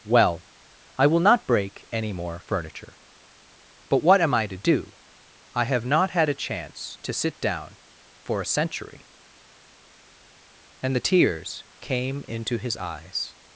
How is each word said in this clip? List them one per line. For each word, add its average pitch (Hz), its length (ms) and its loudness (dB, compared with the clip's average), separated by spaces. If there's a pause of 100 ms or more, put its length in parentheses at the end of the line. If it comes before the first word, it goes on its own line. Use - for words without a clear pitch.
"Well, 104 400 4 (540)
I 135 80 4
will 160 140 4
not 214 260 4
break 101 460 0
any 110 200 -2
more 87 280 -4
furniture. - 580 -6 (880)
But 131 160 2
what 185 180 6
am 147 120 2
I 110 140 2
to 98 100 -8
do? 107 360 0 (600)
I 120 120 0
have 120 200 0
not 156 260 2
had 160 180 2
a 143 40 -2
chance - 720 -8
to - 100 -6
sit - 260 -4
down 85 380 -4 (460)
for 104 180 -2
a 90 40 -4
century." - 600 -4 (1800)
And 131 140 -2
the 123 40 2
tears 104 640 0 (180)
came 131 460 -4
into 113 300 -4
his 110 200 -6
eyes. 82 580 -8 (200)